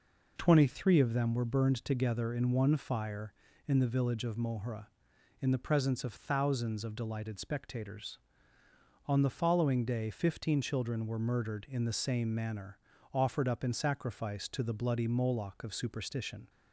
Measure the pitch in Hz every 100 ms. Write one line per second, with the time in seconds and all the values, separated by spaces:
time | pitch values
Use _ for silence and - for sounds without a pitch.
0 | _ _ _ - - 160 143 - 190 170
1 | 123 117 117 117 120 135 135 131 - 127
2 | 123 117 117 120 123 123 135 151 - 117
3 | 107 104 107 _ _ _ - 135 127 127
4 | 123 117 117 110 117 113 110 107 107 _
5 | _ _ _ _ 131 131 - 151 135 127
6 | 120 - - 139 143 131 117 107 110 107
7 | 113 110 107 104 - 147 - 123 101 101
8 | - - _ _ _ _ _ _ _ _
9 | - 139 139 - 170 175 151 127 117 120
10 | 110 - 165 - - 147 - 135 117 117
11 | 110 113 113 123 113 107 104 127 117 110
12 | - 123 113 113 113 104 98 - _ _
13 | _ 135 131 - 127 120 127 120 147 135
14 | 120 - 107 104 - - 117 107 120 117
15 | 117 120 127 123 98 - 110 - 117 -
16 | - 131 - 101 117 _ _